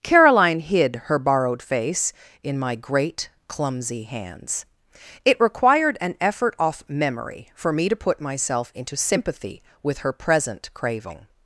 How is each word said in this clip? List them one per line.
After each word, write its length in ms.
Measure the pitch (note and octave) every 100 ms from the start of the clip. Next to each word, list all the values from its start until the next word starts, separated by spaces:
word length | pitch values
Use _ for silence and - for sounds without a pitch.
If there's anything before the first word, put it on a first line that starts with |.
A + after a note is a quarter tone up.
Caroline 560 | - E4+ D#4 A#3 F3 E3
hid 360 | D#3 F#3+ C3+ A#2+
her 140 | - D3+
borrowed 420 | C3+ C3+ B2+ A#2+
face 500 | - B2+ A2+ F3 - - - _
in 140 | - C#3
my 180 | B2+
great, 540 | A#2 - C#3 D#3 - - _ -
clumsy 560 | - C#3+ B2+ A#2+ A#2+
hands. 640 | G#2+ A#2+ F2+ E2 - - - _ _ - - -
It 140 | - E3
required 580 | A3+ - B3+ D4+ D#4 A#3
an 140 | F3+ -
effort 360 | F#3+ - A#3+ -
off 240 | D#3+ - -
memory 640 | C#3+ D3 A#2 A#2 G#2+ -
for 160 | - E3+
me 180 | D3+ F3+
to 60 |
put 240 | A3 F#3 F3+
myself 520 | D3 C3+ - B2 A#2+
into 200 | - B2+
sympathy 680 | C#3+ - A3 - - G2+ - _ _
with 160 | C#3+ C#3
her 140 | C#3
present 560 | - - D#3+ B2+ G#2 -
craving. 540 | - B2 A2+ G#2 D#2+ - _